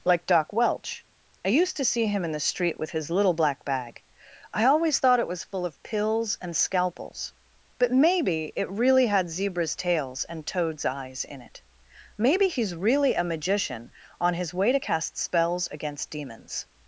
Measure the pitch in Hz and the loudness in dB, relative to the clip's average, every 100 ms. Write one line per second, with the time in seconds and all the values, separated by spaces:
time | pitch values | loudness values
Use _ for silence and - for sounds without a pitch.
0 | 180 175 - 175 151 208 226 123 - - | 4 2 4 2 4 0 2 0 -6 -12
1 | _ _ _ _ 196 254 359 - 254 240 | _ _ _ _ 0 2 2 0 -2 0
2 | 220 202 165 151 - - 175 - 151 160 | 0 0 -2 -2 -4 0 -2 -2 -4 -4
3 | 147 175 202 160 151 139 - 131 120 - | 0 2 2 4 2 0 -2 -2 -4 -14
4 | _ _ - - - - 233 302 330 - | _ _ -20 -20 -8 2 4 4 2 2
5 | 254 247 202 180 - 190 175 _ - 208 | 4 4 2 -4 -6 -4 -4 _ -6 -2
6 | 214 220 220 - 180 165 - 180 180 - | 0 0 -2 -6 -4 -4 0 0 0 -4
7 | - - - _ _ _ _ _ 247 254 | -14 -10 -12 _ _ _ _ _ 2 4
8 | 320 370 226 160 156 - 196 202 247 262 | 4 4 0 -2 -4 -4 -4 0 2 4
9 | 240 202 180 165 196 175 165 - 180 170 | 4 2 0 -4 -4 -2 -4 -2 0 0
10 | 131 127 - 165 151 185 165 156 135 139 | -2 -8 -8 -8 -6 -2 -2 -2 -4 -4
11 | 131 131 - 135 123 - _ _ _ - | -8 -10 -10 -10 -14 -20 _ _ _ -20
12 | - - 226 381 381 262 208 165 196 285 | -20 0 2 4 2 2 -2 0 2 4
13 | 277 196 175 165 175 202 - 117 120 - | 2 2 0 -2 0 -2 -2 -8 -10 -20
14 | - - 175 170 170 180 208 269 - 160 | -20 -2 0 0 -4 0 2 0 0 -2
15 | - - - 170 170 180 - 156 151 147 | -2 -8 -2 2 2 0 -4 -6 -8 -8
16 | - 151 139 113 - - - _ | -8 -8 -10 -12 -10 -10 -10 _